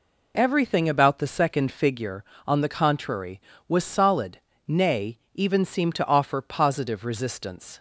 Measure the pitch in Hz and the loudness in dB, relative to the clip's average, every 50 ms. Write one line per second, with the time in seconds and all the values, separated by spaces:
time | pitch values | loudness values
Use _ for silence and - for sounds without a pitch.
0 | _ _ _ _ _ _ _ - 247 254 269 294 247 - - 175 165 160 147 139 | _ _ _ _ _ _ _ 0 0 2 2 0 0 2 0 0 2 2 4 6
1 | 139 139 143 - 147 135 - - 170 160 - 147 135 127 - - - 143 131 117 | 4 4 4 2 -8 -6 0 0 0 0 2 0 0 0 -2 0 0 0 0 -2
2 | 113 101 95 101 - _ - - - - 143 147 147 151 - - 160 151 147 143 | -6 -6 -8 -10 -12 _ -20 -14 -2 0 0 0 0 -2 -2 2 2 2 2 0
3 | - - 120 98 92 90 95 - _ - - - _ _ 170 180 - - - - | -4 -6 -6 -6 -6 -8 -12 -14 _ -20 -20 -20 _ _ -2 -2 -2 -2 0 2
4 | 196 196 190 147 104 90 85 - _ _ _ _ _ - 151 175 190 175 135 107 | 4 4 4 2 -2 -6 -10 -18 _ _ _ _ _ -4 0 0 2 2 0 -2
5 | 101 110 120 _ _ _ _ - 196 196 190 196 190 - - 196 170 170 165 - | -4 -6 -10 _ _ _ _ -4 -2 0 2 0 0 0 -2 -2 -2 -2 -2 -4
6 | - - 143 143 135 - - 135 - _ - - 156 143 131 143 127 113 113 98 | 0 2 2 2 2 2 -6 -8 -8 _ -2 0 0 0 0 -2 -4 -4 -6 -6
7 | 110 120 117 104 127 120 - - - 98 90 87 - - - - | -6 -8 -6 -4 -6 -6 -6 -8 -12 -12 -12 -12 -18 -20 -20 -20